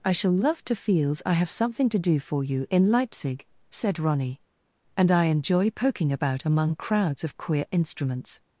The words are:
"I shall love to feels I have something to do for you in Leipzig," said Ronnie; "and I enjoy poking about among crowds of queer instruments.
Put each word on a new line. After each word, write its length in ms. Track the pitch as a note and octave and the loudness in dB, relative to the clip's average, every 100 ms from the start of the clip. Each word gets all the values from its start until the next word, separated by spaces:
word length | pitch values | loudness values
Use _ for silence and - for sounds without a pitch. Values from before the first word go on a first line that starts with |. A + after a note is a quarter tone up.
"I 100 | G3 | 0
shall 180 | F3+ F#3+ | 0 2
love 340 | F3+ C4 E4 | 2 0 -2
to 100 | - | -4
feels 460 | A#3 - F3 C#3+ D3+ | -4 0 2 2 0
I 80 | - | 0
have 160 | E3+ F3 | 0 0
something 380 | - A#3 A3+ B3+ | 0 -2 0 0
to 100 | G3+ | 2
do 200 | F3 D3+ | 2 0
for 240 | - D3 | 0 -4
you 220 | C3+ C3 C3+ | -2 -4 0
in 180 | F#3 F#3+ | 2 4
Leipzig," 560 | A#3 B3+ - C#3 C3 - _ _ | 2 0 -4 -4 -6 -12 _ _
said 300 | - G#3 D#3+ | -2 0 0
Ronnie; 420 | D#3 C#3+ B2+ C3 _ _ _ _ _ - | 0 0 -4 -8 _ _ _ _ _ 0
"and 140 | F3+ | 4
I 140 | F3 | 4
enjoy 440 | E3 D#3 - F3+ G#3 | 4 0 2 0 0
poking 420 | - C4+ - D3 | 0 -2 0 -2
about 320 | C#3 C#3 C3 | 0 -2 -2
among 300 | D#3 D#3 D#3 | 0 2 0
crowds 480 | D#3+ - G#3+ F#3 C#3+ | -2 -2 0 0 -2
of 140 | D#3 - | -6 -8
queer 280 | - D3+ C#3+ | -2 -2 0
instruments. 720 | F3 D#3+ - C3+ B2+ - - _ _ | -2 -2 -2 -4 -4 -6 -10 _ _